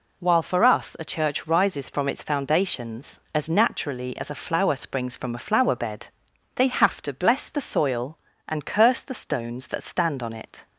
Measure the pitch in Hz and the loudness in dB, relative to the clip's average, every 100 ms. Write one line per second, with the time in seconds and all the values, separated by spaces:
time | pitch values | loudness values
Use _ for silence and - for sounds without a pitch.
0 | _ _ 180 170 - 180 240 160 - - | _ _ 4 4 4 4 4 4 0 -8
1 | - - 156 143 - 165 196 147 131 - | -6 0 0 -2 0 2 2 0 -2 0
2 | 139 - - 147 139 160 190 - 117 113 | -2 -2 -2 -2 2 2 2 -2 -4 -6
3 | - - _ 151 160 170 - 190 147 123 | -8 -10 _ -4 0 2 2 0 -6 -4
4 | 127 - - 143 - 160 190 135 - 135 | -6 -6 -6 -8 -2 2 2 2 -2 -4
5 | 127 - 123 120 - 220 226 123 113 107 | -4 -4 -4 -6 0 2 2 0 -2 -6
6 | - _ _ _ _ - 262 - 202 - | -12 _ _ _ _ 0 0 4 2 2
7 | - 131 190 269 - 294 - 175 143 123 | -8 0 2 2 0 -2 0 2 2 0
8 | 131 - _ _ - 156 - 202 233 254 | -4 -8 _ _ -6 -6 -2 4 4 4
9 | - - - 131 117 120 - - - - | -6 -8 -4 -4 -2 -6 -6 -6 -4 0
10 | 170 139 117 113 - - - | 0 -2 -6 -6 -12 -16 -20